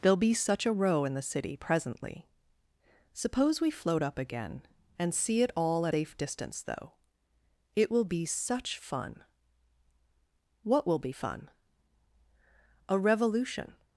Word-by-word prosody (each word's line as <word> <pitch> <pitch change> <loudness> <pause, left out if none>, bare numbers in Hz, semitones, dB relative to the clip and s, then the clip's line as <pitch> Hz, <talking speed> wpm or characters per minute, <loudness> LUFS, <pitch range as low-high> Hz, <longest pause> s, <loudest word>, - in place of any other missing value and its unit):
There'll 190 0 +7
be 225 +4 +5
such 205 -2 +2
a 230 - +4
row 190 -8 +3
in 135 - -2
the 135 - -3
city 140 +1 -4
presently. 145 -5 -3 0.9
Suppose 280 +7 +2
we 325 - +4
float 165 - -1
up 140 0 -2
again 120 -4 -7 0.3
and 175 0 -1
see 225 +6 +3
it 250 - +4
all 165 0 +1
at 160 -1 +1
safe 155 -1 -1
distance, 145 -2 -6
though. - - -9 0.8
It 215 +1 +4
will 235 0 +4
be 170 -3 -3
such 245 +8 -1
fun!" - - -8 1.4
"What 265 +6 +3
will 165 -2 +3
be 130 -2 -6
fun?" 135 - -7 1.4
"A 195 - +3
revolution." 225 +4 +2
185 Hz, 140 wpm, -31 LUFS, 155-230 Hz, 1.4 s, There'll